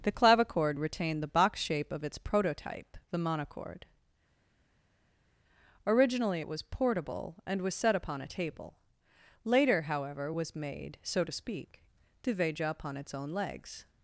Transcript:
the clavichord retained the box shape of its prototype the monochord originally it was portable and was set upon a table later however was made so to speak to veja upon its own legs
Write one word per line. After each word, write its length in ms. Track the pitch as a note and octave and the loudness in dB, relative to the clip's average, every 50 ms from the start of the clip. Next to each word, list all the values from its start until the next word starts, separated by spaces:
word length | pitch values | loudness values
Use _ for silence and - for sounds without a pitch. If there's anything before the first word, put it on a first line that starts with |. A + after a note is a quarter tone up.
| - | 0
the 80 | G#3 | -2
clavichord 680 | - - B3 A3+ A#3 A3+ A#3 - - F3 D#3 D3+ D3 C#3+ | 2 6 8 8 8 8 6 2 2 2 2 2 0 0
retained 420 | D3+ D#3 - - F3 D#3+ D#3 D3+ | -4 -4 -2 -2 -2 -2 0 -2
the 120 | D3+ D3 - | -4 0 4
box 260 | E3 F3+ G#3+ - - | 4 4 4 2 -4
shape 320 | - - D#3+ D3 D3 - | -4 -2 -2 -2 -2 -4
of 120 | - D3 D3+ | -6 -6 -6
its 140 | D3 - | -6 -8
prototype 800 | - _ - - G#3 G3+ E3+ D3 - - - - - - _ - - _ _ | -8 _ 0 2 2 2 2 -2 -2 -8 -10 -10 -10 -12 _ -20 -20 _ _
the 80 | - F3 | -4 -2
monochord 680 | E3+ E3 D#3+ D3+ C#3+ - - - - - - F3+ - _ _ _ _ _ _ _ _ _ _ _ _ _ _ _ _ _ _ _ _ _ _ _ _ _ _ _ _ _ _ _ _ _ _ _ _ - _ _ _ | -2 -2 -2 -2 -4 -8 -10 -12 -10 -10 -12 -14 -16 _ _ _ _ _ _ _ _ _ _ _ _ _ _ _ _ _ _ _ _ _ _ _ _ _ _ _ _ _ _ _ _ _ _ _ _ -20 _ _ _
originally 560 | G3+ A3 A#3+ C4+ B3 B3+ B3 A#3+ G#3 F3+ E3 | 4 6 6 6 6 4 0 0 0 0 -2
it 80 | D3+ | -4
was 160 | - D#3 D#3 | -6 -8 -8
portable 720 | - _ - - C4 B3 A3+ F3+ D3 - - - - - D#3+ - _ | -8 _ -4 0 0 2 2 0 -2 -4 -8 -8 -8 -10 -12 -12 _
and 160 | - G3 F#3+ | -6 -4 -2
was 140 | F3+ F#3+ - | -2 -4 -4
set 220 | - - A3+ G#3 | 2 2 2 2
upon 240 | F3+ - - D3 C3+ | 2 -2 -4 -8 -8
a 80 | C3+ | -8
table 500 | D3 - - F3 D#3 - - - - - _ _ _ _ _ _ _ _ _ - - - _ _ | -10 -6 -6 -6 -6 -6 -10 -14 -14 -16 _ _ _ _ _ _ _ _ _ -20 -20 -20 _ _
later 400 | G#3+ A#3+ C4 C#4+ C4 G#3 E3 D3+ | 4 6 6 6 6 4 2 2
however 480 | D3+ D3+ C#3+ C#3 C#3 C#3+ C#3+ C#3+ D3+ | 0 -2 -2 -2 -4 -6 -6 -6 -4
was 280 | D#3+ E3 E3 - - | -2 -4 -4 -4 -6
made 420 | D#3 D3+ C#3+ C#3+ D3 C#3+ C#3+ D3 _ | -8 -6 -6 -8 -8 -10 -12 -12 _
so 200 | _ - - F#3 | _ -2 0 0
to 80 | E3+ - | 0 0
speak 520 | - - _ - G#3+ C#3+ - _ - _ _ _ _ _ _ _ _ _ | -4 -10 _ -8 -8 -8 -10 _ -20 _ _ _ _ _ _ _ _ _
to 120 | - C4 A3 | -4 -4 0
veja 340 | F3+ F3 D#3+ D3+ D3+ D#3+ D#3 | 0 0 -2 0 -2 -4 -4
upon 280 | D#3+ - - D3 C#3 | -4 -4 -8 -8 -6
its 180 | C#3 C#3+ - - | -8 -8 -8 -8
own 160 | C3+ C#3 C#3+ | -8 -6 -4
legs 540 | D#3+ G3 G3 C#3+ - - - - - - - _ _ _ | -4 -4 -4 -4 -6 -10 -14 -16 -18 -18 -18 _ _ _